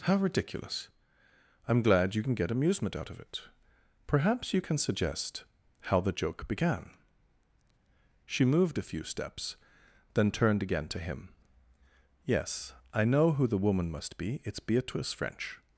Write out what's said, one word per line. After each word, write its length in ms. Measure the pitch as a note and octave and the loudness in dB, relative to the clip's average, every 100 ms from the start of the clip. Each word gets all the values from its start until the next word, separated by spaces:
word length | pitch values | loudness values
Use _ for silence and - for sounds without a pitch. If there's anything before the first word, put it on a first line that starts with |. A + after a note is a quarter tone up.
'How 120 | - | 2
ridiculous!' 720 | G3 G3 - - - - - - _ _ _ _ _ _ _ - | 2 2 0 -2 -8 -8 -10 -10 _ _ _ _ _ _ _ 2
'I'm 160 | A#2+ | 4
glad 320 | A2 F#2 F#2+ | 6 6 4
you 80 | G#2+ | 0
can 100 | B2 | -2
get 160 | A2 E2+ | 0 0
amusement 460 | A#2 D#3 G3 G2 | 2 2 0 -2
out 160 | D#2 D#2 | -4 -8
of 80 | - | -12
it. 240 | - - - _ _ _ _ _ - | -12 -14 -14 _ _ _ _ _ 0
Perhaps 460 | C#3+ E3+ B3 - | 2 2 0 0
you 80 | F#3+ | -2
can 200 | - D3+ | 0 -2
suggest 640 | - G2 E2 D2 - - - _ _ _ | -2 -2 -2 -4 -10 -12 -18 _ _ _
how 200 | - F#2 | 0 2
the 120 | G2 | 2
joke 340 | E2+ E2 - - | -2 -4 -4 -8
began?' 480 | G#2 E3+ F#2+ - - _ _ _ _ _ _ _ _ _ _ _ _ | -2 0 -2 -8 -20 _ _ _ _ _ _ _ _ _ _ _ _
She 200 | - - | -10 2
moved 340 | B2+ D3+ F3+ C#3 | 4 4 2 0
a 100 | - | -6
few 140 | D#2+ | -8
steps, 540 | - - - - - - _ _ _ _ _ | -6 -8 -8 -10 -12 -12 _ _ _ _ _
then 160 | - G#2 | 2 2
turned 320 | - A2+ G#2 | 4 2 4
again 260 | F#2+ E2+ D2+ | 0 -2 -2
to 100 | - | -6
him. 360 | F2 C2 F#2 - _ _ _ _ _ _ _ _ | -6 -8 -10 -20 _ _ _ _ _ _ _ _
'Yes, 500 | - G2+ - - - - _ | -2 0 0 -10 -12 -18 _
I 120 | A2+ | 0
know 280 | A2 C#3 E3 | 2 4 4
who 140 | C#3+ B2 | 4 2
the 180 | G2+ | 4
woman 260 | G#2 F#2+ F2 | 2 2 -2
must 260 | D#2 - - | -6 -10 -6
be. 240 | F2 C3+ | -6 -4
It's 160 | - - | -8 -8
Beatrice 520 | - A#2 - - - | 0 0 0 -6 -6
French. 460 | - - - - - _ | -6 -6 -6 -12 -12 _